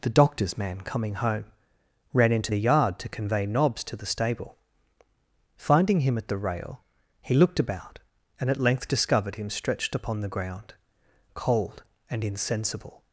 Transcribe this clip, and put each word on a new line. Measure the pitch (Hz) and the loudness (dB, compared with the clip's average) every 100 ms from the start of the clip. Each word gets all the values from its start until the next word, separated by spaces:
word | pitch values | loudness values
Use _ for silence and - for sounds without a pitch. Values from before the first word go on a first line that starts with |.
The | 127 | 4
Doctor's | - 151 - 95 - | 6 6 4 -4 -2
man | 98 95 | -6 -6
coming | - 120 110 | -6 -4 -4
home, | 98 117 107 104 _ _ _ _ _ _ | -2 -2 -2 -8 _ _ _ _ _ _
ran | 127 117 | 4 4
into | 113 107 | 4 0
the | 104 | 0
yard | 113 151 113 92 | 4 4 2 -2
to | - | -10
convey | - 104 107 101 | -6 -2 0 0
Nobbs | 117 147 113 | 2 2 0
to | - 107 | -10 -10
the | 104 | -8
stable; | - 117 117 78 - _ _ _ _ _ _ _ _ _ _ | -2 -2 -2 -8 -16 _ _ _ _ _ _ _ _ _ _
finding | - 147 190 190 | 4 4 6 2
him | 135 117 | 2 0
at | - | -2
the | 98 | -2
rail, | 98 87 - 131 _ _ _ _ | -2 -4 -8 -14 _ _ _ _
he | - | 0
looked | 131 180 - | 4 6 4
about, | 120 92 - - _ _ _ _ | -2 -4 -10 -20 _ _ _ _
and | 127 | -2
at | 135 | 2
length | 123 131 - | 2 2 0
discovered | 135 - 113 101 104 | -2 2 0 0 -8
him | 104 | -8
stretched | - - 110 - 123 | -6 -4 -4 -4 -4
upon | - 107 | -4 -4
the | 101 | -4
ground, | 98 92 92 - - _ _ _ _ _ | -4 -6 -8 -14 -20 _ _ _ _ _
cold | - - 117 92 - - _ _ | -6 0 0 0 -10 -20 _ _
and | 117 | -4
insensible. | 107 101 - 110 110 - - - _ | -4 -4 -4 -2 -2 -6 -12 -20 _